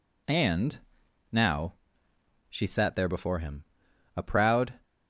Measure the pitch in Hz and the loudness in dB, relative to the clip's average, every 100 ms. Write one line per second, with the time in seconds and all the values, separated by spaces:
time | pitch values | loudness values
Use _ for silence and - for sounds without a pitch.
0 | _ _ - 160 127 85 131 - - _ | _ _ -2 2 2 2 0 -4 -16 _
1 | _ _ _ 113 110 76 85 - _ _ | _ _ _ 2 2 2 -4 -10 _ _
2 | _ _ _ _ _ - 101 - 98 92 | _ _ _ _ _ -6 -2 0 0 0
3 | 92 87 90 90 76 71 - _ _ _ | -2 -2 -2 -4 -4 -10 -14 _ _ _
4 | _ - - 104 107 120 123 - _ _ | _ -10 -2 2 4 2 0 -8 _ _